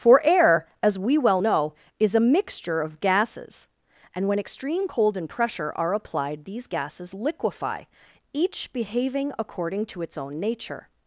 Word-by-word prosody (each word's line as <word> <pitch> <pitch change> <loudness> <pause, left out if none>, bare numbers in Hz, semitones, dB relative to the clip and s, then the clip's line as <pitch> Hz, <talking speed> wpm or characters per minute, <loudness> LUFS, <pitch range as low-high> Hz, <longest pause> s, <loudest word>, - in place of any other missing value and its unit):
For 245 +3 +10
air, 310 - +6 0.2
as 210 -2 +3
we 250 +11 +3
well 195 -9 +4
know, 155 -8 +2 0.2
is 215 0 +3
a 225 - +6
mixture 235 - +2
of 155 0 -6
gases, 200 +3 +1 0.5
and 195 +2 -1
when 205 0 +2
extreme 310 - -3
cold 215 - +1
and 165 -3 -5
pressure 215 -10 -2
are 165 +2 0
applied 150 -8 -3
these 235 +6 -9
gases 180 +7 -5
liquefy, 280 +11 -3 0.5
each 340 +7 -1
behaving 255 +4 -2
according 200 0 -4
to 175 -5 -7
its - - -7
own 140 +3 -7
nature. 225 +3 -5
210 Hz, 155 wpm, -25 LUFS, 170-245 Hz, 0.5 s, For